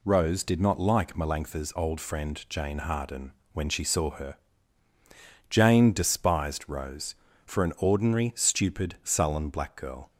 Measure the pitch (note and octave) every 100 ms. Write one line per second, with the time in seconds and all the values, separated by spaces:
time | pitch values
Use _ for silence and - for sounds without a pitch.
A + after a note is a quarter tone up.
0 | G2 G2 E2 F#2 - E2+ G2+ F#2+ F#2 A2+
1 | E2+ - D#2 D#2 D2+ D#2 D2+ - E2 D#2+
2 | - D#2+ D2+ D2+ - - D2 D2 E2 D2+
3 | C#2 C2+ C2+ _ _ - D2 - D#2 F2
4 | D#2 - C#2 - _ _ _ _ _ _
5 | _ - - - _ A2 A2 A#2 A#2+ F#2+
6 | F2 - F2+ E2 D2 C#2 - C#2+ C2+ C#2+
7 | - - _ _ - - F2 - F#2+ G2+
8 | A2+ A2+ A#2 - - - F#2+ - F2+ -
9 | - - D#2+ D2+ D2+ D2+ D2 - C2 B1+
10 | -